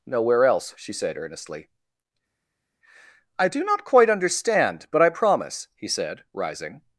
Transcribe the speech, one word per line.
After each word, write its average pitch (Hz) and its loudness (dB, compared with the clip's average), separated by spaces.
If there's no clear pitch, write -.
Nowhere 120 2
else," 107 0
she - -14
said, 80 -6
earnestly." 78 -14
I 185 2
do 294 -4
not 415 -2
quite 233 6
understand, 180 0
but 151 2
I 170 6
promise," 165 -2
he - -12
said, 87 -6
rising. 82 -8